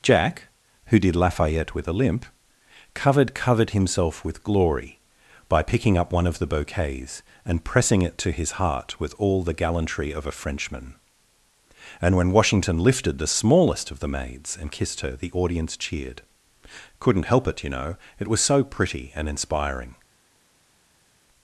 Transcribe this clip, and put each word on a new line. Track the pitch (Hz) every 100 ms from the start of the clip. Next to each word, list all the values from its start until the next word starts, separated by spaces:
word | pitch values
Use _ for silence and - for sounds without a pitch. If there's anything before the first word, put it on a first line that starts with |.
Jack, | - 101 107 - - _ _ _ -
who | 110
did | 92
Lafayette | 85 90 - 78 80 78
with | 80 85
a |
limp, | 90 127 110 - _ _ _ _ - _
covered | - 143 139 131
covered | - - 113 110
himself | 104 92 - 85 -
with | 82 78
glory | - 101 87 67 62 - _ _ _ - _
by | 82
picking | 80 120 117 90
up | 85
one | 87 87
of | 80
the | 76
bouquets | 76 76 - 73 65 64 - _ -
and | - 85
pressing | - 127 - 101
it | 87 -
to | 95
his | 82 80
heart | - 90 67 - -
with | 78 -
all | 101 95
the | 85
gallantry | 78 85 85 80 - 73
of | 76 73
a |
Frenchman; | - - 69 - 65 65 - _ _ _ _ _ _ _ _ - -
and | 90 92
when | 90
Washington | 104 107 101 85 82
lifted | 104 127 - 69
the | 78
smallest | - 110 165 147 - -
of | 69
the | 73
maids | 69 62 64 - -
and | 76
kissed | - 101 -
her, | 67 65
the | 87
audience | 90 90 85 78 -
cheered. | - 80 64 60 _ _ _ _ - - - _
Couldn't | 131 98 -
help | 127 131
it, | -
you | 73
know, | 65 71 87 - _
it | 104
was | 110
so | - 139
pretty | 131 - 95 69 65
and | - 78
inspiring. | 73 - 78 71 65 62 60 _ _ _ _ _ _ _ _ _ _ _ _ _ _